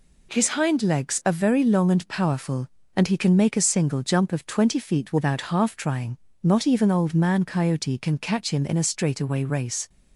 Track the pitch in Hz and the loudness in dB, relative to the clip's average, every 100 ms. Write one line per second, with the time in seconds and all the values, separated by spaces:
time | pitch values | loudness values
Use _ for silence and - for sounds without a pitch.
0 | _ _ _ 233 233 294 320 302 208 151 | _ _ _ -2 -2 0 0 2 2 0
1 | 135 - 190 165 196 254 254 196 185 180 | -2 -2 -2 0 2 2 2 4 4 2
2 | - - 175 135 - 131 127 - - - | 0 -2 0 -2 -4 -6 -6 -14 -6 0
3 | 185 190 185 185 214 214 - 190 156 135 | 0 2 4 4 4 2 0 0 0 -2
4 | 131 180 185 165 - - 226 277 - 156 | 0 0 0 -4 -4 0 0 0 -2 -4
5 | 123 156 143 135 - 175 220 - 156 127 | 0 0 0 -2 -2 -2 -2 -2 -6 -4
6 | 120 123 - _ 170 214 294 240 208 180 | -6 -10 -16 _ 2 2 2 2 2 2
7 | 165 165 175 190 180 180 170 160 - 131 | 2 2 2 2 0 0 0 0 -2 -4
8 | - 151 - 220 - 147 143 165 160 - | -2 -4 -2 -4 -2 -2 0 -2 -2 -2
9 | 160 131 135 135 135 143 123 - - _ | -4 -2 -4 -4 -2 -4 -4 -8 -10 _
10 | _ | _